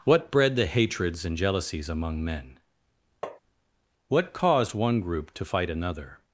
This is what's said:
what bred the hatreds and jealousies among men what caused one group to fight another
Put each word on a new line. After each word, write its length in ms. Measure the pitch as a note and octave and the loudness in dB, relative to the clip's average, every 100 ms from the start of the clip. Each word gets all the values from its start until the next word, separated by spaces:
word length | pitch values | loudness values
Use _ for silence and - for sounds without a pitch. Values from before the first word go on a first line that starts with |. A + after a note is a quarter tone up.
what 280 | - E3 - | 6 4 4
bred 240 | C#3 C3+ | 2 4
the 100 | B2+ | 2
hatreds 600 | F#2+ A#2 A2+ - F2+ D#2+ | 0 2 0 0 -4 -2
and 120 | F2+ E2 | -6 0
jealousies 500 | F#2+ F#2+ - D#2 D2+ | 0 0 -4 -8 -6
among 360 | D#2+ E2 D#2+ | -4 -4 -4
men 340 | D#2+ D#2 B1+ - _ _ _ _ _ _ - - _ _ _ _ _ _ _ | -4 -6 -10 -20 _ _ _ _ _ _ -14 -14 _ _ _ _ _ _ _
what 240 | C#3+ F3+ | 0 0
caused 420 | - F3+ C#3+ A2+ | 0 4 4 2
one 280 | G#2 A#2 A#2+ | 0 2 2
group 320 | F2 E2 D2+ | 0 -4 -6
to 120 | - | -10
fight 280 | F#2+ F#2 F2 | -2 -2 0
another 500 | D#2+ F2 D2+ C#2+ - _ | -2 -4 -6 -12 -18 _